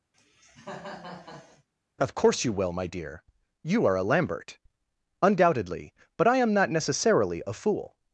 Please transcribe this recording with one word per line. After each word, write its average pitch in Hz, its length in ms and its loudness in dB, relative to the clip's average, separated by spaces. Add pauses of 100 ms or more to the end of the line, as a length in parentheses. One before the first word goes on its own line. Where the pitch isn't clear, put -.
(2000)
"Of - 120 -2
course - 320 2
you 113 80 -2
will, 92 180 -2
my 92 160 -6
dear. 82 360 -12 (380)
You 180 220 0
are 95 140 4
a 92 60 -2
Lambert." 117 540 -2 (640)
"Undoubtedly; 131 720 2 (240)
but 175 120 4
I 254 100 4
am 233 160 2
not 190 160 4
necessarily 143 760 0
a 101 60 -6
fool." - 460 -4 (160)